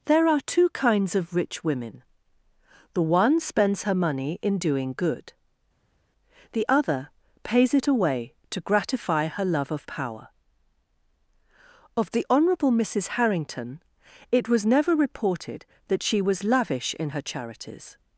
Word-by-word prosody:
There 320 +2 +5
are 310 -2 +4
two 350 +1 +4
kinds 210 - +1
of 180 -3 -2
rich 175 - -2
women. 125 -8 -4 0.9
The 175 - +2
one 190 - +4
spends 205 -11 +1
her 200 -1 0
money 160 -3 -2
in 200 -1 0
doing 135 -7 -1
good, 175 -3 -3 1.2
the 220 -1 -1
other 155 - +1 0.3
pays 245 +4 +3
it 275 0 +3
away 155 - +1 0.2
to 190 - -4
gratify 190 - 0
her 195 +5 -4
love 155 -6 -1
of 150 -2 -6
power. 120 -5 -8 1.7
Of 230 - 0
the 230 - -1
Honourable 295 +1 +4
Missus 220 -4 -1
Harrington 160 - -2 0.5
it 245 -2 +2
was 235 -3 +2
never 295 +8 +4
reported 225 - -2 0.2
that 190 -2 0
she 215 - +1
was 195 0 0
lavish 220 - 0
in 155 -2 -4
her 145 0 -5
charities. 115 -5 -10
195 Hz, 140 wpm, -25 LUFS, 155-245 Hz, 1.7 s, There